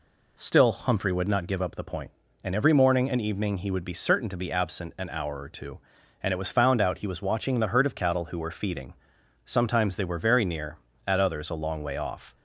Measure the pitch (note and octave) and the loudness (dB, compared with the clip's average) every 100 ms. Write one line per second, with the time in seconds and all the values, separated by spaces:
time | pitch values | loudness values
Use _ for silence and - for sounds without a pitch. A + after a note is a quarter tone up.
0 | _ _ _ _ - D#3 B2 - - A2 | _ _ _ _ 2 6 6 4 0 2
1 | G2 F2+ F#2 G2 F2+ F#2 F2+ - E2+ D#2+ | 2 0 0 0 -2 -2 -2 -4 -8 -8
2 | C#2+ _ _ _ F#2+ F#2+ C#3 D3 C3 C3 | -8 _ _ _ -4 2 4 6 6 4
3 | B2+ B2 G#2+ G2 G#2 F#2+ G2 F#2 F2+ E2+ | 2 0 0 0 -2 -2 -2 -2 -2 -4
4 | - G3 G#2+ F2+ F2 F2 F2+ - E2+ - | 0 0 0 -6 -4 -2 -2 -4 -8 -8
5 | F#2 D2+ D2 C#2+ C#2+ - C#2+ C2 _ _ | -8 -4 -4 -6 -10 -10 -12 -12 _ _
6 | _ _ F#2+ F#2 F#2+ - B2+ B2+ F#2 E2+ | _ _ -2 -2 0 2 4 4 2 0
7 | G2+ F2+ F#2+ A2 - B2+ G#2 A#2+ C3+ - | -6 -4 -2 -2 0 0 2 2 0 0
8 | F2+ F2 E2 E2+ D#2+ - G2+ D#2 B1 - | -2 0 -4 -6 -6 -4 -4 -4 -8 -18
9 | _ _ _ _ - B2+ A#2+ A#2+ G#2+ F#2 | _ _ _ _ -2 0 2 2 2 0
10 | F2+ E2+ A2 B2 F#2+ D#2+ D2+ - _ _ | -4 0 2 2 2 -2 -6 -10 _ _
11 | - F#2+ F#2+ D#2 D2+ D#2+ D#2 D#2 D2 C#2 | -2 2 2 0 -4 -4 -4 -4 -4 -4
12 | C#2+ - - _ | -4 -8 -16 _